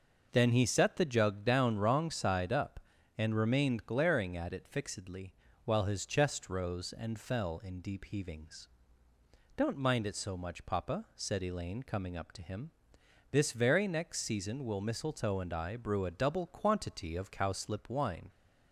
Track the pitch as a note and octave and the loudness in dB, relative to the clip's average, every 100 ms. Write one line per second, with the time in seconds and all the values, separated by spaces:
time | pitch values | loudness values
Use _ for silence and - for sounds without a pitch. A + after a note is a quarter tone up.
0 | _ _ _ B2 A#2+ A#2 A#2+ - G3 - | _ _ _ 4 6 6 4 4 4 2
1 | E3 A#2 G#2+ G2+ G#2+ C3 B2+ G#2+ G#2 C#3 | 2 4 4 2 2 4 4 4 4 2
2 | E3 - G#2 F#2 F2+ B2+ G#2+ - - _ | 0 -2 0 2 2 0 -2 -8 -20 _
3 | _ - A2 A2 A2 C3+ C#3+ A#2 - A#2 | _ -2 0 4 4 4 4 0 -2 0
4 | E3+ C#3+ F#2 F2 F2 F2+ - C3+ - - | 2 2 0 -4 -4 -6 -6 -6 -6 -10
5 | F#2 F#2 F#2+ _ _ _ - A2 G2 G2 | -10 -10 -12 _ _ _ 2 2 4 0
6 | - - D3 - - F#2 F2+ F2 F#2 - | 0 2 2 2 -4 -2 -2 -4 -6 -6
7 | A2+ A2 - B2 F#2 E2 F#2+ F2+ G2+ G2 | -6 -6 -4 -2 -2 -4 -8 -8 -6 -8
8 | - G#2 F2+ D#2 D#2 - - _ _ _ | -6 -8 -6 -10 -14 -18 -20 _ _ _
9 | _ _ _ - _ - D4+ D3+ C3 B2 | _ _ _ -20 _ 0 0 2 2 2
10 | G#2 - G#2 F2+ F2+ - - F2+ - E3+ | 0 -4 -6 -4 -6 -8 -2 -2 -2 -6
11 | - - - G2 F2+ F2+ F2 G#2+ - G#2 | -6 -10 -4 -2 -2 -4 -6 -6 -4 -4
12 | F2+ F2 D#2+ - E2+ G2 D#3 _ _ - | -4 -6 -8 -14 -10 -8 -10 _ _ -20
13 | _ _ _ C3+ D3 A2+ A#2+ E3+ G3+ D#3+ | _ _ _ 2 2 2 4 4 2 -2
14 | F3 - - G#2+ F#2+ C3 B2 G2 G#2 A2+ | -4 -6 -2 -2 -2 -4 -2 -2 -2 -4
15 | D#3+ - A2 F#2+ F2+ E2 F2 A#2 A2 G2+ | -6 -2 0 0 -2 -2 -4 -4 0 0
16 | F#2 F2 C3 F3+ E3+ - G#3 G#3+ - - | 0 0 0 0 -6 0 2 2 -2 -8
17 | D#2+ E2+ G2+ - G2 F#2+ - G#2 - B2+ | -6 -4 -6 -2 0 0 -4 -6 -4 -2
18 | B2+ F2 F#2 _ _ _ _ | -2 -4 -12 _ _ _ _